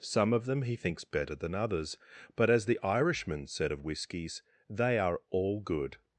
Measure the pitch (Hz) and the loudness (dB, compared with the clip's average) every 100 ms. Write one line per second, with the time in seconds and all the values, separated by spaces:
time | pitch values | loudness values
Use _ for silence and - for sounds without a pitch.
0 | - 113 107 117 123 139 123 120 90 80 | 2 4 4 4 2 -2 -2 -2 -2 -4
1 | - 78 71 73 82 95 110 87 78 - | -4 -4 -2 -4 -4 -2 -2 -2 -4 -10
2 | - - - - 110 117 104 120 95 110 | -16 -20 -14 2 6 6 4 0 2 2
3 | 160 156 - 76 69 - 78 73 76 76 | 2 0 -4 -6 -6 -2 -2 -2 -4 -6
4 | - 90 82 - _ _ _ 107 123 117 | -6 -6 -8 -10 _ _ _ -2 2 2
5 | 92 85 _ 92 95 104 101 80 67 - | 2 0 _ 0 0 -2 -2 -2 -2 -8
6 | _ | _